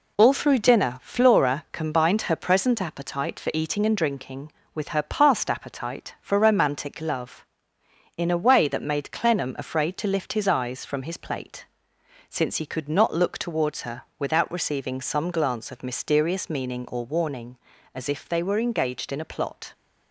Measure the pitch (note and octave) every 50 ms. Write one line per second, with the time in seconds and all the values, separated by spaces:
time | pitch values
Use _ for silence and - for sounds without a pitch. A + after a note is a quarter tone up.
0 | _ _ _ - G#3+ B3+ C#4 - - D4+ C#4 B3 - B3 A#3+ G#3+ D3 B2 B2+ B2+
1 | - - - - B3+ B3+ A3+ F3 C#3 B2 C3 D#3 - _ - - D#3+ D#3 D#3 E3
2 | D#3 E3+ G3 G#3+ - - E3 - - - F3+ F#3+ - B3+ A#3+ - F3+ D#3 _ -
3 | C#3 - - C#3 C#3 E3 - - - - - D#3 D#3+ D3+ - G3+ G#3 A3 A3 -
4 | E3+ C#3+ C#3 C3+ - - C3+ C3+ C#3+ D3+ _ _ _ _ _ D#3 D3 - - D3+
5 | D3+ _ - - D4 D4 A#3 - - - B2 - - B2 - - B2 A#2+ C3+ -
6 | _ - - _ _ - G3 G3+ G#3+ A3 G#3 F#3+ D#3 C#3+ D3 - - C#3+ - -
7 | D#3+ D#3+ C#3+ B2+ B2 A#2+ - - _ _ _ _ _ _ _ _ _ _ _ _
8 | _ _ _ - F3 E3+ F3 F3 F3 A#3+ C4 A3+ D#3+ C#3 - - - D3 D3 D3
9 | D3 - - - - A#3 A3+ F#3 C3 C3 B2+ - - - - D#3+ D3+ E3+ F#3+ -
10 | - G3+ F#3+ G3 - _ - G#3+ F#3+ G3 E3 C3 B2 A#2+ B2+ - - - - C3+
11 | B2+ D#3 E3 - - - B2+ G#2 - - - - - _ _ _ _ _ _ _
12 | _ _ _ - _ _ - - E3 C3+ - - D#3+ _ - D#3+ C#3+ C#3+ D3+ F#3
13 | A3 - - E3+ F3 - - - - F3 D#3 D#3+ D#3 D3+ - - - A#2+ A#2 B2
14 | - _ _ _ C#3+ C3+ D#3 E3 - - - F3+ - - D3+ C#3 C3 C#3 B2+ C3+
15 | - - - D3+ D#3 F3 E3+ E3+ D#3 C3+ B2 A2+ - - C3+ _ - B2+ B2 -
16 | - - D3+ D3+ D3+ E3+ F#3 F#3+ - - D#3+ C#3 C3 B2+ B2+ B2 B2 - B2+ A#2+
17 | A#2+ A#2+ D3 E3+ E3+ D3+ C#3 B2 A#2 A#2+ B2+ _ _ _ _ _ _ _ _ C3
18 | - - C#3+ - - _ F3+ E3+ F3 F#3+ G3+ G#3+ A#3+ A#3+ A3 E3+ C#3 B2+ B2+ -
19 | - - C#3 C#3+ D#3+ _ - - B2 - - _ - - - _ _ _ _ _
20 | _ _